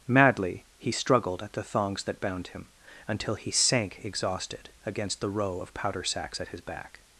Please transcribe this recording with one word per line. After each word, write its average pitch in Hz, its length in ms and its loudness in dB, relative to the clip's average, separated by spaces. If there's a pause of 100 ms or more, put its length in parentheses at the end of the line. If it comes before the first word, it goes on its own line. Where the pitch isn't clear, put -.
Madly 107 580 6 (140)
he 123 120 -2
struggled 107 540 2
at 101 120 -10
the 107 100 -4
thongs 101 400 0
that 95 160 -4
bound 92 280 -4
him 90 200 -12 (400)
until 107 260 -2
he - 160 -6
sank - 540 2
exhausted - 640 -4 (160)
against 104 340 -4
the 104 100 0
row 98 280 -2
of 92 180 -8
powder 92 300 -2
sacks - 340 -4
at 87 120 -6
his 87 100 -10
back. - 400 -12 (200)